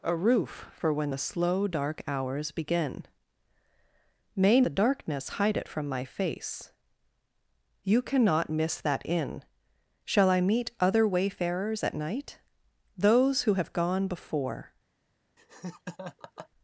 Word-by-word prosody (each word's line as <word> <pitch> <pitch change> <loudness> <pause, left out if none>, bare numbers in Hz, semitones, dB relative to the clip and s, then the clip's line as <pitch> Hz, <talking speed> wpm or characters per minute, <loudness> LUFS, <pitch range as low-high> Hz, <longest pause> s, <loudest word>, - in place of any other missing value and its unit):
A 170 - 0
roof 220 +6 0
for 160 - 0
when 150 -1 -1
the 135 - -4
slow 180 +7 0
dark 155 -3 -3
hours 140 +2 -3
begin. 160 -3 -2 1.3
May 205 +7 +6
the 255 - +3
darkness 195 - -1
hide 210 +1 +1
it - - -3
from 150 -2 -5
my 130 -2 -3
face? 190 +8 -5 1.1
You 210 +5 +3
cannot 220 - +2
miss 160 +1 0
that 145 -3 -1
inn. 170 0 -3 0.6
Shall 195 -3 +4
I 185 0 +4
meet 225 +6 +1
other 215 +4 +4
wayfarers 190 +2 -1
at - - -1
night? 175 - -6 0.6
Those 250 +8 +5
who 210 -4 +3
have 180 -3 -2
gone 180 +3 0
before. 155 -7 -5
180 Hz, 125 wpm, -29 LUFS, 155-210 Hz, 1.3 s, May